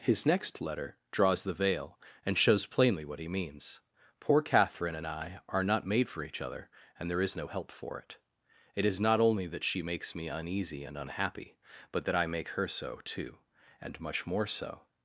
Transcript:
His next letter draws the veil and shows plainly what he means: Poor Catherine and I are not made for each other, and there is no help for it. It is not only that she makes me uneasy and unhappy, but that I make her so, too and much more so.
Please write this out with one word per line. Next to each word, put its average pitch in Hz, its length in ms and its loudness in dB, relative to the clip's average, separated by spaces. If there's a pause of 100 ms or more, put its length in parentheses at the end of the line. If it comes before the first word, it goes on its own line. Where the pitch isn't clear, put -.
His - 240 4
next - 360 2
letter 76 360 -4 (140)
draws 95 320 4
the 95 100 -2
veil 85 460 0 (260)
and 95 100 0
shows 104 300 6
plainly 104 400 2
what 73 140 -8
he 82 80 -6
means: 85 540 -6 (380)
Poor 147 220 6
Catherine 98 540 4
and 80 100 -6
I 78 420 -8
are 95 160 0
not 104 220 2
made 110 240 2
for 78 140 -8
each - 180 -8
other, 65 300 -8 (260)
and 87 100 -4
there 87 140 0
is 95 140 0
no 80 100 -4
help 87 260 -8
for - 300 -10
it. - 160 -18 (640)
It 98 80 2
is 98 160 2
not 110 180 4
only 110 280 4
that 82 180 -6
she 90 180 -2
makes 85 320 -4
me 80 140 -6
uneasy 80 560 -4
and 71 120 -10
unhappy, - 640 -6 (320)
but 85 160 -2
that 90 80 0
I 87 140 2
make 82 220 -4
her 95 180 -2
so, - 360 -8
too - 340 -8 (420)
and - 200 -12
much 80 260 -6
more 101 200 0
so. - 400 -6 (180)